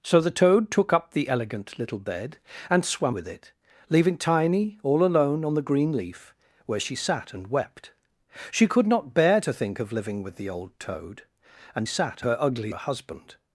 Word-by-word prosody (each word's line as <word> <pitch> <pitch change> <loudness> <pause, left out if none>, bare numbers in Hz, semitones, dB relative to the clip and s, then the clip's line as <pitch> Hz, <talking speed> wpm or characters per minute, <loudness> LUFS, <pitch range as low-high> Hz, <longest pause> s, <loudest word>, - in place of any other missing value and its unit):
So 170 - +6
the 175 +1 0
toad 195 +6 +5
took 200 -1 +2
up 165 0 +2
the 145 -2 -2
elegant 115 -5 -4
little 115 -3 -6
bed, 100 - -8 0.3
and - - +4
swam - - -1
with - - -5
it, - - -15 0.4
leaving 170 +2 +4
Tiny 175 +6 +1
all 145 +5 +3
alone 155 -3 +3
on 150 0 -1
the 150 - +1
green 145 +2 +1
leaf, 90 - -7 0.3
where - - -3
she - - -4
sat - - -3
and 95 +1 -13
wept. 140 +2 -4 0.6
She 225 - +5
could 245 +1 +3
not 215 - +1
bear 175 - +6
to 150 -6 -2
think 100 -3 -5
of 115 -1 -6
living 105 -2 -5
with 95 -3 -13
the 100 -1 -8
old 95 0 -10
toad, - - -11 0.5
and 110 +1 -3
sat 115 - -3
her 120 -1 0
ugly 120 -7 -1
a - - -9
husband. - - -9
145 Hz, 195 wpm, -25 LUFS, 110-170 Hz, 0.6 s, So